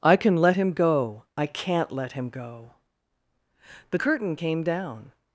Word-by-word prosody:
"I 165 +5 +9
can 205 -2 +3
let 175 +3 +5
him 190 -1 +1
go! 140 -10 +1
I 150 +1 -1
can't 165 +1 -2
let 130 -1 -6
him 125 -3 -6
go!" 120 -2 -14 1.2
The 180 - -1
curtain 210 - 0
came 160 +1 -3
down. 170 -9 -5
160 Hz, 155 wpm, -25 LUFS, 130-180 Hz, 1.2 s, I